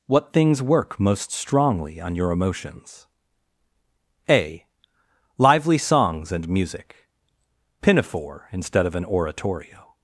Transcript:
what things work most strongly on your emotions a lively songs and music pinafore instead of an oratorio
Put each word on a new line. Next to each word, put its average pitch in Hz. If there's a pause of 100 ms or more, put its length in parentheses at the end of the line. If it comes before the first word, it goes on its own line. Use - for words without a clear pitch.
what 139
things 156
work 131
most 101
strongly 90
on 87
your 87
emotions - (1200)
a 85 (720)
lively 151
songs 85
and 82
music - (720)
pinafore 80
instead 90
of 85
an 87
oratorio 85